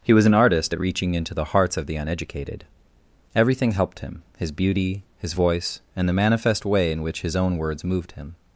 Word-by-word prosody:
He 115 Hz, -, +6 dB
was 110 Hz, -1 st, +7 dB
an 110 Hz, -, +7 dB
artist 85 Hz, -8 st, +4 dB
at 85 Hz, -, -2 dB
reaching 90 Hz, -1 st, -1 dB
into 85 Hz, -1 st, -4 dB
the -, -, -2 dB
hearts -, -, +2 dB
of -, -, -4 dB
the 80 Hz, -, -5 dB
uneducated. 75 Hz, -2 st, -7 dB, 0.7 s
Everything 125 Hz, 0 st, +3 dB
helped 95 Hz, -3 st, -2 dB
him -, -, -12 dB
his 80 Hz, -, -5 dB
beauty, 95 Hz, +3 st, -1 dB, 0.2 s
his 85 Hz, -1 st, -6 dB
voice, 85 Hz, -1 st, 0 dB
and 90 Hz, -1 st, 0 dB
the 90 Hz, -, +1 dB
manifest 110 Hz, +2 st, +2 dB
way 100 Hz, -5 st, +2 dB
in 80 Hz, 0 st, -4 dB
which 80 Hz, 0 st, -5 dB
his 85 Hz, 0 st, -3 dB
own 95 Hz, -1 st, +1 dB
words 80 Hz, -1 st, -4 dB
moved 90 Hz, -1 st, -3 dB
him. 75 Hz, +3 st, -15 dB
90 Hz, 210 wpm, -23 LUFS, 80-100 Hz, 0.7 s, was